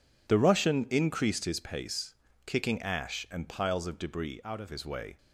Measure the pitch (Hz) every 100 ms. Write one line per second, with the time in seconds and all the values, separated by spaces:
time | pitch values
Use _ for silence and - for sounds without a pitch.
0 | _ _ - 107 147 196 165 143 117 131
1 | 160 - 117 - 87 82 - 73 62 -
2 | - _ _ _ - 131 120 113 98 87
3 | 65 - - 90 80 - 98 90 85 78
4 | 82 82 78 64 107 104 101 - 78 67
5 | 53 50 _